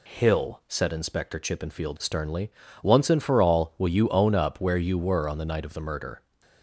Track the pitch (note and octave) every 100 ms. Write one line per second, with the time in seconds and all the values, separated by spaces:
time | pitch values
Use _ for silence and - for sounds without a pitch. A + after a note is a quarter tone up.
0 | - - A#2 F2+ C2+ - _ - E2+ E2
1 | E2 E2+ D#2 D#2+ - F2+ E2 - D#2 D2+
2 | - E2+ D2+ E2 G#2+ _ - - F2+ B2
3 | C#3+ D#3+ - B2+ F2 E2 D#2+ _ F#2 F2+
4 | A2+ F#2+ G#2+ G2+ D2+ - F#2 F2+ F2 F2+
5 | F2+ F2+ D2+ D2+ D#2+ D#2 D2+ - D#2 D2
6 | C2 A#1 _ _ _ _